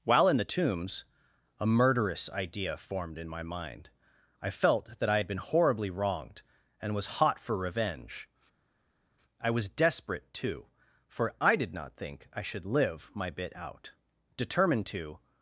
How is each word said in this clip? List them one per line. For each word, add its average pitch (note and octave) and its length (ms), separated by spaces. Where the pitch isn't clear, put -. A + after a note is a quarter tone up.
While C3+ 240
in D#3+ 100
the G#2 80
Tombs G2 600
a G#2+ 80
murderous A#2 640
idea F#2 440
formed E2+ 440
in E2 100
my E2 140
mind. E2 480
I F#2+ 80
felt A#2+ 480
that A2 120
I G#2 100
had G2+ 100
been F#2+ 220
horribly B2+ 400
wronged, F2+ 520
and G#2 140
was - 220
hot D3+ 200
for A2 200
revenge. F2+ 720
I A#2+ 100
was A#2 200
desperate, - 640
too, D#2+ 320
for - 320
I F3+ 160
did B2 160
not D2+ 240
think C#2+ 380
I - 80
should F#2 240
live G2+ 480
my F#2 160
bit F2+ 280
out. - 360
Determined C3 500
to D#2 360